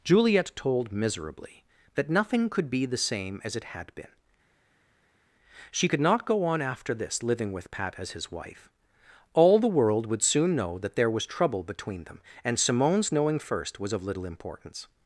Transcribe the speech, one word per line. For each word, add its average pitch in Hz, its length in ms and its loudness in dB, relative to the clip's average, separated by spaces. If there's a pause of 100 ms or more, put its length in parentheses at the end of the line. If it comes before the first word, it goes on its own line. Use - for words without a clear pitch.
Juliet 202 520 4
told 123 360 -2
miserably 98 720 -6 (320)
that 143 140 -2
nothing 214 400 0
could 170 200 -2
be 131 160 0
the 123 120 -4
same 98 460 -4
as 110 120 -8
it - 200 -10
had 85 180 -12
been. - 140 -14 (1600)
She - 180 0
could 160 140 0
not 196 260 4
go 214 180 2
on 165 160 0
after 131 340 -4
this, - 280 -6
living 113 300 0
with 90 180 -10
Pat 92 280 -6
as 92 140 -10
his 82 180 -12
wife. 82 380 -14 (640)
All 180 260 8
the 240 80 4
world 113 400 4
would 107 160 -2
soon 165 320 2
know 92 240 -2
that 98 160 -6
there 117 160 4
was 110 160 -2
trouble 120 360 -2
between 92 420 -8
them, - 160 -18 (220)
and 120 160 -2
Simone's 147 520 2
knowing 151 280 2
first - 400 -6
was 101 140 -4
of 95 100 -4
little 95 220 -4
importance. 82 600 -12 (180)